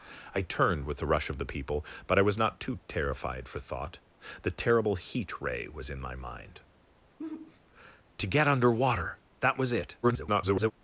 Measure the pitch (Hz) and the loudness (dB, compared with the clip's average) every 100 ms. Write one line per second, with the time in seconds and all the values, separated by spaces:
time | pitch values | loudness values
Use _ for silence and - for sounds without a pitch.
0 | - - - 95 90 - 123 80 73 71 | -18 -18 -6 -6 -2 2 2 2 -2 -4
1 | 76 78 - 67 69 - 69 73 - - | 2 2 2 -4 -4 -6 -2 -4 -4 -14
2 | - 92 101 101 113 - - 117 - 87 | 2 4 6 4 0 0 -6 -6 -4 -2
3 | 71 64 64 64 - - - 65 73 - | -2 -2 -4 -6 -8 -10 -6 -8 -8 -10
4 | _ _ - - - - 123 117 107 90 | _ _ -16 -6 -4 0 4 4 4 -2
5 | - 131 95 - 69 62 50 76 67 67 | -2 -4 -4 -6 -6 -6 -8 -8 -8 -6
6 | 65 64 62 58 50 - _ _ _ _ | -8 -8 -10 -12 -14 -20 _ _ _ _
7 | _ _ 311 311 - - _ - - - | _ _ -10 -10 -14 -20 _ -20 -20 -20
8 | _ - 95 139 147 135 123 113 131 107 | _ -6 0 2 4 6 4 6 2 2
9 | 87 - _ _ 131 131 127 117 - - | -2 -8 _ _ 0 2 0 0 -2 2
10 | 120 117 - 104 95 98 110 _ | 2 2 2 2 4 4 2 _